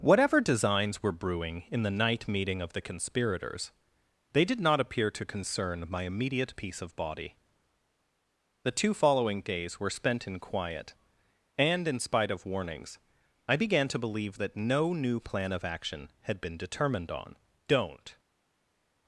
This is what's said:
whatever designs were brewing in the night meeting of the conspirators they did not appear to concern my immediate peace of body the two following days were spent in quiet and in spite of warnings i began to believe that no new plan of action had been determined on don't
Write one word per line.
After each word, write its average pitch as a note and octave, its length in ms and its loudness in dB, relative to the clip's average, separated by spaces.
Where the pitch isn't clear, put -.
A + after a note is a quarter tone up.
whatever C4 400 8
designs G#2 640 2
were G#2 80 4
brewing E2+ 580 -2
in A#2 140 0
the G2+ 80 2
night A2+ 340 2
meeting F#2+ 360 -2
of E2+ 100 -6
the G2+ 80 -6
conspirators - 920 -4
they E3+ 140 6
did A#3+ 120 -2
not D#3 220 4
appear A2+ 320 0
to - 140 -8
concern F2+ 640 -4
my F2+ 140 -4
immediate B2+ 520 -2
peace - 280 -8
of F2 120 -10
body D#2+ 420 -6
the B2+ 80 0
two G#3 220 0
following B2 480 4
days F2 380 -6
were G2 180 -2
spent - 300 -2
in F#2 120 -6
quiet E2+ 540 -6
and E3+ 300 0
in C3 120 -2
spite G#2+ 300 2
of G2 160 -4
warnings F2+ 540 -6
i C3 80 4
began D#3+ 320 2
to - 80 -4
believe G#2+ 400 -4
that G2+ 220 -6
no C3+ 340 0
new B2 300 -2
plan F#2+ 320 -2
of F2 100 -4
action D#2+ 480 -8
had G2 180 -4
been E2 160 -6
determined F#2 520 -2
on - 280 -8
don't F#2+ 460 0